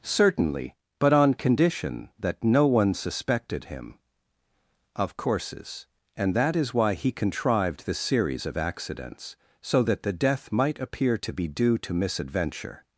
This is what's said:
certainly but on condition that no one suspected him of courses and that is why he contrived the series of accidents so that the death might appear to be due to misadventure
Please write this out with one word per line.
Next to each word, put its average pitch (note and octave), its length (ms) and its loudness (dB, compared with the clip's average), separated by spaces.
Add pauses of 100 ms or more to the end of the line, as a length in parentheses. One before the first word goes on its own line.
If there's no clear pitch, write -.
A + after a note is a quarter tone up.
certainly D#2 720 0 (240)
but C#3+ 140 4
on C#3+ 200 6
condition A#2+ 760 0 (100)
that F2+ 240 -4
no B2 240 6
one G#2+ 260 4
suspected - 720 -4
him B1+ 340 -12 (960)
of - 220 -4
courses - 720 -6 (280)
and G2 200 0
that C#3+ 200 2
is D3 180 0
why A2 200 2
he B2+ 180 0
contrived G2+ 720 0
the F#2 80 -2
series E2 520 -2
of D2 120 -4
accidents D2+ 760 -8 (260)
so C3 220 2
that G#2+ 200 0
the G2+ 100 0
death C3+ 380 -2
might C3+ 280 0
appear B2+ 380 -2
to - 180 -6
be F2 140 -2
due A#2 320 2
to - 140 -6
misadventure D#2+ 920 -4 (120)